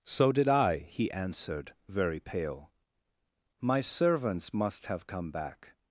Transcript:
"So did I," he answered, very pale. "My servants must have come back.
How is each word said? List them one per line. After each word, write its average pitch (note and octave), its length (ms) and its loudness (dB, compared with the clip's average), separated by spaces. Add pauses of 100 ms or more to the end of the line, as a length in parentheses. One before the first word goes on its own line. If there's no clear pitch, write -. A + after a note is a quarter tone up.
"So - 280 4
did C3+ 160 4
I," B2 320 4
he G2 320 -4
answered, F2+ 600 -6 (140)
very F#2 320 0
pale. D2+ 520 -6 (880)
"My C3 220 0
servants B2+ 720 0
must G#2 340 -2
have F2+ 200 -6
come F2 240 -6
back. D2+ 420 -8 (160)